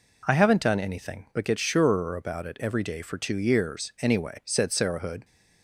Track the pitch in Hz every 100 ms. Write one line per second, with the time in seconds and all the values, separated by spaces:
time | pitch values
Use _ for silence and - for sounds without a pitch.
0 | _ _ - 139 208 214 120 101 95 92
1 | - 90 - 123 107 110 - 165 156 95
2 | 85 87 90 85 85 82 113 113 98 80
3 | - 92 - 101 107 123 82 71 - -
4 | 120 107 78 - - - 98 - 98 85
5 | 85 87 - _ _ _